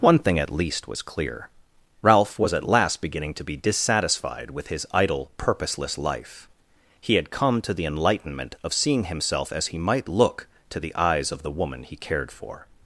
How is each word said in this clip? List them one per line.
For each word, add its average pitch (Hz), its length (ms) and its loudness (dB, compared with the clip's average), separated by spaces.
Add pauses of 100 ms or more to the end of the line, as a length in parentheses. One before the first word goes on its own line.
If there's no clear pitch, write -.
One 170 160 8
thing 90 220 2
at 71 120 -2
least 82 360 -2
was - 160 -10
clear: 60 440 -6 (540)
Ralph 104 380 6
was 85 160 2
at 76 120 -2
last 101 340 2
beginning 76 340 -4
to - 80 -10
be 76 120 -6
dissatisfied 107 960 0
with 135 200 -10
his 78 220 -6
idle, 80 460 2
purposeless - 580 -2
life. 71 540 -6 (500)
He 110 180 2
had 78 120 0
come 123 320 0
to 107 120 -4
the 85 120 -2
enlightenment 76 800 -2
of 85 100 -4
seeing 135 300 0
himself 78 500 -4
as 80 140 -2
he 82 100 -6
might 101 320 0
look 101 380 2 (240)
to - 80 -6
the 80 160 -8
eyes 82 360 2
of 71 120 -8
the 76 80 -4
woman 71 320 -4
he 76 140 -16
cared - 340 -4
for. - 340 -14 (200)